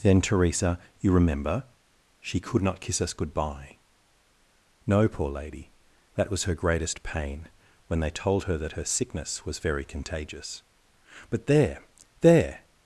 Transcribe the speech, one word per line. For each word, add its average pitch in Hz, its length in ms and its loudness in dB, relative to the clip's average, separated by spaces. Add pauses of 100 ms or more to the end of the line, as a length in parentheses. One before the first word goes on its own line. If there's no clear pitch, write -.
"Then, 95 200 8
Teresa, 87 580 0 (200)
you 101 120 2
remember, 85 540 2 (540)
she - 200 -6
could 104 220 -2
not 95 180 -2
kiss - 220 -6
us 87 120 -4
goodbye." 73 640 -6 (1080)
"No, 107 200 4
poor 73 220 -4
lady, 69 420 -10 (440)
that 98 140 -2
was 92 160 -4
her 90 100 -2
greatest 82 480 -2
pain 76 460 -8 (380)
when 82 120 0
they 78 100 0
told 95 360 -2
her 85 120 -2
that 76 160 -8
her 78 120 -10
sickness - 600 -6
was 76 140 -8
very 71 260 -4
contagious. - 800 -12 (640)
But - 180 -4
there! 135 360 2 (380)
there! 143 400 6 (240)